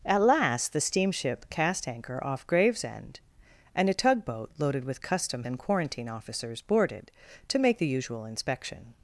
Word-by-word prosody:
At 200 +1 +4
last 240 - +5
the 150 - 0
steamship 185 -7 0
cast 175 +3 0
anchor 125 +1 -7
off 135 -1 -5
Gravesend, 205 +7 +1 0.6
and 185 +1 +4
a 195 - +4
tugboat 195 - +1
loaded 140 -3 -1
with 135 0 -7
custom 135 -9 -2
and 125 +1 -5
quarantine 140 -7 -2
officers 115 +1 -7
boarded 215 +1 +1 0.4
to 275 - +2
make 250 -6 +4
the 170 - +1
usual 125 -5 -4
inspection. 115 0 -6
140 Hz, 155 wpm, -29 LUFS, 120-190 Hz, 0.6 s, last